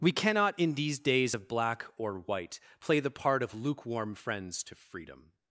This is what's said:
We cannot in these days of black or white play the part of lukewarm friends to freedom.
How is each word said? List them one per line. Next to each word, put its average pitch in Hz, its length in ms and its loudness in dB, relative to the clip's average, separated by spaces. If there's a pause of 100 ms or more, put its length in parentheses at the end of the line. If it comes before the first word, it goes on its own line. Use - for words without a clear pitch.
We 165 100 6
cannot 208 480 2
in 165 140 4
these 143 260 -2
days 127 360 4
of 101 160 -6
black 117 360 -2 (120)
or 104 240 -4
white 92 400 -6 (180)
play 151 220 2
the 135 100 -2
part 135 320 0
of 113 100 -6
lukewarm 117 640 -4
friends 98 520 -6
to - 100 -16
freedom. 69 580 -16 (180)